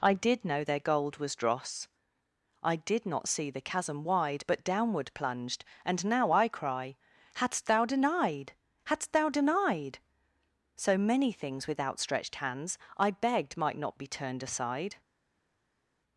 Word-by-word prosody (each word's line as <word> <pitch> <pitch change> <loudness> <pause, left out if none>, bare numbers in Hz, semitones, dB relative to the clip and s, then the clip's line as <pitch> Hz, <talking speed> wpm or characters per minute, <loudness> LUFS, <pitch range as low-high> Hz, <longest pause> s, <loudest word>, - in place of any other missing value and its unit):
I 195 0 +7
did 235 +5 +2
know 145 -5 0
their 145 -1 0
gold 145 -2 +1
was 145 -1 -3
dross; 120 +2 -1 0.8
I 165 +1 +3
did 205 +8 -1
not 190 - -2
see 150 -3 0
the 135 - -8
chasm 155 -2 -3
wide 155 -4 +1
But - - +1
downward 190 - 0
plunged, 125 0 -4 0.2
and 180 +1 0
now 235 +2 +4
I 220 - +7
cry 130 - -4 0.4
Hadst 250 0 0
Thou 220 +1 +5
denied! 270 - +1 0.3
Hadst 305 +1 -1
Thou 310 -1 +5
denied! 290 - +2 0.8
So 195 -1 +3
many 240 +5 +3
things, 135 -6 -7
with 155 -1 -3
outstretched 135 -2 -2
hands, 140 +6 -4 0.2
I 200 +1 +4
begged 225 - 0
might 150 -2 0
not 150 - -5
be 140 - -10
turned 130 -2 -6
aside. 130 - -3
165 Hz, 150 wpm, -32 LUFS, 140-225 Hz, 0.8 s, I